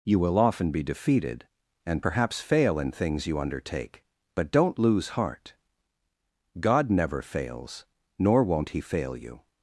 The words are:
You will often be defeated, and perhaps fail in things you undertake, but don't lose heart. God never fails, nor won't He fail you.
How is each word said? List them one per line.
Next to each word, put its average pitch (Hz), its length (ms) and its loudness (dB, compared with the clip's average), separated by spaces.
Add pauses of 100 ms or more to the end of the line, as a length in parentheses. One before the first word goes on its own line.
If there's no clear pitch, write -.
You 101 160 4
will 87 180 2
often 104 340 2
be 76 120 -2
defeated, 71 600 -2 (400)
and 82 180 -2
perhaps 110 400 -2
fail 123 380 2
in 69 120 -2
things 76 360 -2
you 76 120 -2
undertake, 69 640 -8 (320)
but 82 160 -4
don't 160 280 2
lose 110 300 2
heart. - 460 -6 (1040)
God 123 300 2
never 78 300 2
fails, 62 640 -8 (340)
nor 110 240 4
won't 80 280 0
He 82 100 -4
fail 65 360 -4
you. 58 240 -16 (220)